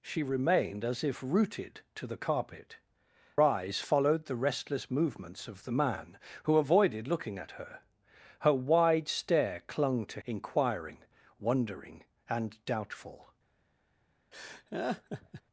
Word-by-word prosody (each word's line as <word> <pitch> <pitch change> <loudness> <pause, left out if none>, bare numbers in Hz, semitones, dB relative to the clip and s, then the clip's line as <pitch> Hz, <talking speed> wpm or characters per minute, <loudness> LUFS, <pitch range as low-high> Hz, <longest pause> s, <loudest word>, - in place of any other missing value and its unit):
She 160 - -3
remained 135 - +1
as 120 0 -2
if 135 -3 -2
rooted 200 +10 0
to - - -8
the - - -7
carpet. 455 - -4 0.6
Eyes 100 -10 +3
followed 150 +2 +3
the 135 - -4
restless 135 +2 -2
movements 125 - -2
of 105 -3 -13
the 125 - -8
man, 130 -3 -1 0.3
who 155 0 +5
avoided 155 - +4
looking 115 - -3
at - - -11
her. - - -13 0.6
Her 150 -1 +6
wide 160 +3 +4
stare 155 - +1
clung 130 -6 0
to - - -10
inquiring, - - -2 0.4
wondering 115 -3 -2 0.3
and 110 -2 -4
doubtful. 110 -5 -7
135 Hz, 115 wpm, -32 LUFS, 115-155 Hz, 0.6 s, Her